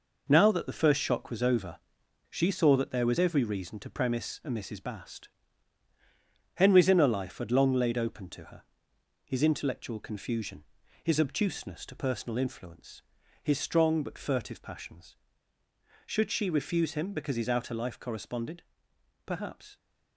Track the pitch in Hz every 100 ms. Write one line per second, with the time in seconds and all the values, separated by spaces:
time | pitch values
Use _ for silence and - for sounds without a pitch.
0 | _ _ - 151 214 180 - - 156 143
1 | - 123 - 110 123 120 92 90 _ _
2 | _ _ _ - 185 - 156 131 - 127
3 | 120 120 180 156 110 101 90 107 107 -
4 | 127 120 - - 123 117 - 95 127 107
5 | - - - _ _ _ _ _ _ _
6 | _ _ _ _ _ - 196 185 170 185
7 | 139 104 92 - 113 127 135 127 120 117
8 | 117 - 90 - 85 95 _ _ _ _
9 | _ _ _ 127 156 151 139 - - 110
10 | - 107 - 113 104 76 - _ _ _
11 | - 151 147 - 208 - - 90 - -
12 | 135 123 - 113 131 - 87 80 - -
13 | _ _ _ _ - 143 - 165 160 160
14 | 113 - - 131 - - - 92 - 87
15 | - _ _ _ _ _ _ _ _ _
16 | - - 214 - 196 156 - 170 165 151
17 | 190 180 139 117 113 123 - 113 120 -
18 | - 110 - 120 117 170 _ _ _ _
19 | _ _ - 175 202 - - - _ _
20 | _